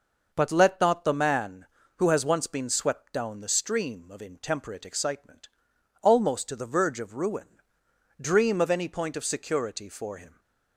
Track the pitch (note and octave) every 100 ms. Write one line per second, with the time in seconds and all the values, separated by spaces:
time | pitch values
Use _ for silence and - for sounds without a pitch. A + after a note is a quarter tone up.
0 | _ _ _ - D3 D#3+ F#3+ - F3 E3+
1 | D#3 C#3+ D3+ C3+ G#2 F#2 - _ _ _
2 | F3 D#3 C3+ E3 - C#3 B2+ - D3 -
3 | _ C3 A2+ G#2 G2+ - - A3+ E3 G2
4 | F2 G2 G2+ F2+ - D#3 A#2+ F#2+ F2 -
5 | C#3+ C#3+ - - - _ _ _ _ _
6 | F#3+ A#3+ F#3+ A#2+ - B2 A#2+ D#3 F#3 A#2+
7 | G#2 A2+ F#3+ F3+ - _ _ _ _ _
8 | _ - C#3 F#3+ A3+ F#3+ E3+ F3+ E3+ E3+
9 | D#3+ D3 - C#3+ - D3+ A2+ - G2+ -
10 | A2 F#2+ F2 _ _ _ _